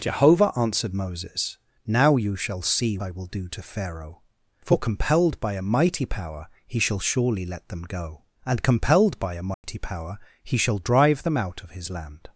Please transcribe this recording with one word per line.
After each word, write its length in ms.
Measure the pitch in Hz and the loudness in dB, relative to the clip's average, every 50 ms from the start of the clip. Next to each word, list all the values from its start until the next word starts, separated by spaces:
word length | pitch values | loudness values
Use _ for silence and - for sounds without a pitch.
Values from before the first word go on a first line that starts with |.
Jehovah 500 | - 110 - - - 151 175 165 208 202 - | -4 -4 0 6 6 6 8 6 4 2 2
answered 380 | 123 120 113 104 - - 101 92 | 0 0 0 0 -2 -4 -4 -4
Moses, 640 | 98 95 92 90 87 90 90 _ - - - - _ _ _ _ _ _ | -4 -4 -4 -6 -8 -10 -8 _ -6 -8 -8 -10 _ _ _ _ _ _
"Now 300 | 107 110 120 135 151 147 | 0 2 4 6 6 4
you 200 | 127 107 101 98 | 4 2 0 -2
shall 280 | 92 - - 98 92 90 | -4 -4 -6 -6 -6 -2
see 340 | - - - 123 113 104 92 | -2 -2 0 0 -2 -2 -2
I 80 | 98 92 | -4 -6
will 160 | 87 92 92 | -6 -8 -10
do 220 | 87 - 101 92 | -6 -6 -6 -6
to 160 | 87 - - - | -6 -10 -12 -14
Pharaoh; 580 | - - 110 98 90 82 80 80 78 82 _ _ _ _ _ _ _ _ _ | -10 -8 -6 -6 -6 -8 -10 -12 -14 -16 _ _ _ _ _ _ _ _ _
for 180 | - - 139 | 0 0 0
compelled 640 | - - 120 104 - - - 151 165 175 170 135 - | 2 2 -2 0 0 2 2 4 4 4 2 0 -2
by 140 | - 107 101 | -4 -4 -4
a 140 | 95 92 | -4 -2
mighty 380 | 101 113 127 165 180 - - 135 | 0 2 4 4 2 2 -2 -2
power 440 | - - 104 87 80 78 76 78 - - _ _ | -2 -2 -4 -4 -8 -10 -12 -14 -16 -20 _ _
he 100 | - - | -6 -2
shall 220 | 113 - - 107 95 | -2 0 0 -2 -2
surely 480 | - - - 131 120 123 110 95 92 | -2 -2 0 2 2 2 0 -2 -4
let 200 | 90 90 - _ _ | -6 -8 -12 _ _
them 160 | 92 85 85 | -10 -10 -8
go, 340 | - 95 90 85 80 78 - _ _ _ _ _ | -8 -6 -6 -6 -8 -12 -16 _ _ _ _ _
and 160 | 127 127 110 | -2 -2 2
compelled 560 | - - 123 113 - - 147 185 220 202 135 | 4 4 4 4 4 4 6 6 6 4 2
by 160 | - - 90 87 | -2 -6 -6 -6
a 100 | 85 87 | -6 -4
mighty 360 | 95 95 _ _ - - 107 | -6 -6 _ _ -12 -8 -8
power 400 | - - 98 85 82 87 101 - - - _ _ _ | -6 -6 -6 -8 -8 -8 -10 -12 -14 -20 _ _ _
he 140 | - 127 | -2 -2
shall 300 | 117 - - 107 101 - | 0 2 0 0 -2 0
drive 360 | - 123 127 143 151 151 139 - | 2 4 6 6 6 4 2 0
them 120 | 170 156 | -2 -2
out 280 | 127 101 90 - - - | 0 -2 -4 -8 -12 -16
of 80 | 85 | -14
his 180 | - 92 87 82 | -14 -12 -10 -8
land." 400 | 90 85 78 73 73 76 _ - _ | -8 -8 -10 -12 -16 -18 _ -20 _